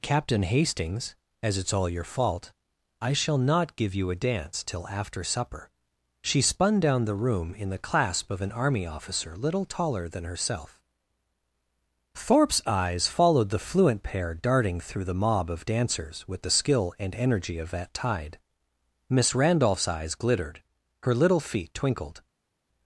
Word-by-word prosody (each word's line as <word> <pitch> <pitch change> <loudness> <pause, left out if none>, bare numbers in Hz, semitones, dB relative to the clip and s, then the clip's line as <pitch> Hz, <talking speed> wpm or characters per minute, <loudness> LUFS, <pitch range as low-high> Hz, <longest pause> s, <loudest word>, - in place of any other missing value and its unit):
Captain 145 -7 +1
Hastings, 115 - 0 0.3
as 105 -3 0
it's 95 +3 -2
all 95 -2 +1
your 85 0 -5
fault, - - -2 0.5
I 125 +4 -1
shall 145 +1 +2
not 155 +7 +2
give 110 -5 -2
you 95 -2 -2
a 90 - -2
dance 120 +5 -3
till - - -7
after 100 -2 -7
supper." 120 +7 -4 0.5
She 140 - +3
spun 195 - +4
down 135 -9 +3
the 105 -1 -2
room 100 -6 -2
in 100 -2 -7
the 95 -1 -6
clasp - - 0
of 100 -1 -6
an 95 0 -4
army 120 -4 0
officer 80 0 -5
little 165 - -2
taller 150 - -3
than 85 +2 -10
herself. 85 0 -4 1.3
Thorpe's 290 +6 +5
eyes 90 -2 +2
followed 165 -12 +4
the - - -1
fluent 170 - +3
pair 85 -4 -5
darting 100 -1 +1
through 95 +2 -7
the 95 -1 -4
mob 100 -3 +1
of 85 0 -7
dancers 115 +1 -2
with - - -9
the - - -3
skill 125 -11 +4
and 95 -1 -6
energy 110 -8 0
of 80 +1 -8
that 85 0 -7
tide. 85 -11 -4 0.7
Miss 125 -1 +4
Randolph's 130 - +4
eyes 80 -2 -3
glittered, 120 0 -2 0.4
her 125 -2 +2
little 175 +6 +5
feet 110 - -6
twinkled. 135 -4 -3
110 Hz, 160 wpm, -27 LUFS, 90-130 Hz, 1.3 s, Thorpe's